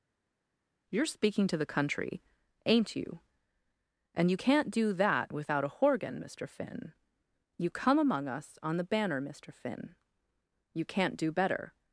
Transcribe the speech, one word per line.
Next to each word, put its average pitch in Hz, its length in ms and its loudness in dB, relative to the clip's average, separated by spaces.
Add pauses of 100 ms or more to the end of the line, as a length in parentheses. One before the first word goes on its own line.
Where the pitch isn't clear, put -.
(880)
You're 254 160 0
speaking 202 420 2
to 170 100 0
the 151 80 0
country; - 560 -2 (420)
ain't 226 320 2
you? 151 240 -8 (920)
And 175 160 4
you 185 80 2
can't 262 340 2
do 214 220 0
that 175 400 0
without 147 320 -2
a - 180 -4
horgan, 254 400 2
Mister - 260 -10
Finn. - 460 -10 (640)
You 170 140 -2
come 277 280 2
among 170 300 2
us 131 340 -10
on 160 140 -2
the 180 80 -2
Banner, 190 360 0
Mister 143 300 -10
Finn. - 460 -12 (760)
You 165 100 -2
can't 185 320 0
do 160 160 -2
better." 185 420 -2 (180)